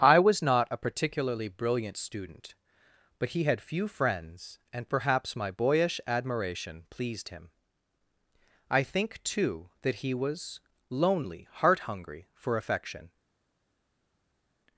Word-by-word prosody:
I -, -, +12 dB
was 195 Hz, +2 st, +7 dB
not 125 Hz, -6 st, +5 dB
a -, -, -2 dB
particularly 130 Hz, -5 st, -2 dB
brilliant 115 Hz, +1 st, -2 dB
student, 95 Hz, -7 st, -8 dB, 0.6 s
but 125 Hz, -, -1 dB
he 170 Hz, +5 st, -1 dB
had 150 Hz, -, +2 dB
few 185 Hz, +7 st, -3 dB
friends 95 Hz, -, -3 dB, 0.2 s
and 120 Hz, -1 st, -8 dB
perhaps 135 Hz, -1 st, +1 dB
my 100 Hz, -1 st, -3 dB
boyish 150 Hz, -, +3 dB
admiration 105 Hz, -9 st, -3 dB
pleased 120 Hz, -6 st, -6 dB
him. 85 Hz, -1 st, -16 dB, 1.2 s
I 130 Hz, +1 st, +5 dB
think, 195 Hz, -, -2 dB
too, 90 Hz, -, -1 dB
that 130 Hz, -4 st, 0 dB
he 130 Hz, +4 st, -2 dB
was 140 Hz, +6 st, -4 dB, 0.3 s
lonely, 145 Hz, -, 0 dB
heart -, -, +5 dB
hungry 85 Hz, -7 st, -10 dB
for -, -, -2 dB
affection. -, -, -4 dB
125 Hz, 120 wpm, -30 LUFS, 100-150 Hz, 1.2 s, I